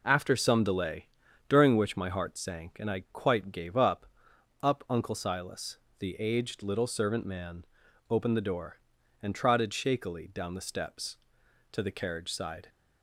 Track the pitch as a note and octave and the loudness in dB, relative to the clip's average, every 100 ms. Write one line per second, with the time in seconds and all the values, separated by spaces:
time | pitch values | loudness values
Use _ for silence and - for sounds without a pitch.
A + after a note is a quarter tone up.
0 | - C#3+ - B2 - A#2 G2+ F#2 E2+ D#2+ | 4 2 4 2 4 4 4 2 -2 -4
1 | - _ _ _ _ C#3+ C#3+ A2 G2+ - | -14 _ _ _ _ 8 8 6 2 -2
2 | F#2 F#2+ E2+ - - E2+ E2+ - G#2+ F#2+ | -2 -2 -4 -6 -8 -8 -12 -8 -6 -6
3 | - - C#3 A#2 G2 F2+ E2+ G#2+ A#2 E2+ | -8 0 2 2 0 -10 -4 2 2 2
4 | - _ _ _ _ _ C#3 C#3+ - A#2+ | -10 _ _ _ _ _ 0 0 0 -2
5 | - G#2+ - F2+ F2+ - - - _ _ | -2 -4 -4 -4 -6 -12 -12 -14 _ _
6 | F#2+ - A2 A#2 B2 - G2+ G2+ A#2+ - | -8 -4 0 0 -2 -8 -4 -2 -2 0
7 | G#2 A2+ - F#2 F2 E2+ - _ _ _ | 0 0 -4 -8 -8 -12 -16 _ _ _
8 | _ A2+ A#2+ A2+ G2 F2 E2 - _ _ | _ 0 2 0 0 -4 -8 -16 _ _
9 | _ _ G#2 G2 B2+ A#2+ A2 - C3+ C3 | _ _ -6 0 4 4 2 -2 -2 -2
10 | F#2 E2+ F2 G2 F2 F#2 - - D#2+ - | -2 -8 -10 -8 -6 -6 -6 -6 -6 -8
11 | - - _ _ _ _ _ - G2 - | -12 -12 _ _ _ _ _ -4 -4 -4
12 | F#2 E2+ F2+ - F2 E2 - _ _ _ | -6 -4 -6 -6 -6 -8 -16 _ _ _